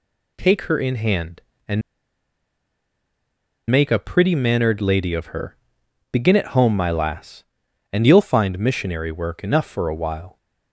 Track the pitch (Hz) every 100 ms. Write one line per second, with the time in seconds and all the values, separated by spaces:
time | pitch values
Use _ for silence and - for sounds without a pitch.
0 | _ _ _ - 180 180 - 160 131 127
1 | 110 92 85 85 _ _ - 104 - _
2 | _ _ _ _ _ _ _ _ _ _
3 | _ _ _ _ _ _ - 131 143 110
4 | - - 180 160 120 120 117 104 98 98
5 | 90 85 - 82 - _ _ _ _ _
6 | _ 120 131 196 - 131 120 101 87 82
7 | 78 76 - - _ _ _ _ _ 104
8 | 117 185 - 120 98 92 113 - 98 82
9 | 82 80 85 85 98 151 - - 82 78
10 | 80 80 92 _ _ _ _